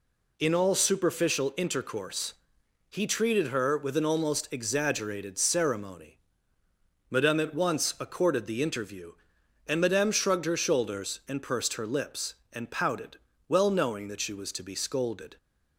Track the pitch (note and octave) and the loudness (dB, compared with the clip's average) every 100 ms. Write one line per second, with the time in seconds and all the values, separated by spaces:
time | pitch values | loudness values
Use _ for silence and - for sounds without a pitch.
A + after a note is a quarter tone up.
0 | _ _ _ _ D#3 E3+ F#3 F3+ - G3 | _ _ _ _ 2 4 4 4 2 4
1 | F3 - E3 - C3+ - F3+ C#3 - A2 | 2 2 0 2 -2 -2 -4 -4 -4 -8
2 | F#2 - - - _ _ _ _ _ F3+ | -6 -6 -6 -10 _ _ _ _ _ -4
3 | G#3 - A3+ G#3+ C#3+ C3 C3 D3 C#3 C#3+ | -2 2 4 4 2 0 2 0 0 0
4 | D#3 D#3+ D3+ C#3+ - C3+ A2 C#3+ D3 C3+ | 2 2 0 -2 -4 -6 -2 0 0 0
5 | G#2+ G2+ G2 F#2 - E3+ D#3+ A2 G2+ F2 | -4 -6 -8 -2 0 2 2 0 -6 -14
6 | D2+ _ _ _ _ _ _ _ _ _ | -18 _ _ _ _ _ _ _ _ _
7 | _ B2+ D3 D#3 D#3 D3 F3 D#3+ - - | _ 2 4 2 -2 0 0 2 -2 -4
8 | C3+ - F3+ C3 G#2+ A2+ D#3 B2+ G2 G2 | -10 2 2 2 -2 -2 -2 -2 -8 -12
9 | E2+ - _ _ _ _ - D#3+ F3 G3 | -16 -18 _ _ _ _ -4 2 4 4
10 | G#3 G3+ G3 F#3 D#3 E3+ - C#3+ G#2+ G2+ | 4 2 2 2 2 0 4 4 2 -4
11 | F#2+ - - C#3 - A#2+ - - A2 C#3 | -6 -8 -6 -8 -4 -2 -2 -4 -2 -2
12 | G2+ - - - _ A#2+ A#2 - E3+ A2 | -4 -6 -8 -10 _ -10 -8 -2 0 -2
13 | - - _ _ _ F3+ G3+ F#3+ C3+ G#2 | -8 -18 _ _ _ 4 4 4 2 0
14 | G2+ G#2 - G2+ G2 - F#2+ F#2+ - C3+ | -8 -6 -6 -6 -8 -10 -8 -6 -4 -2
15 | B2 G2 - - _ _ _ | -2 -4 -12 -20 _ _ _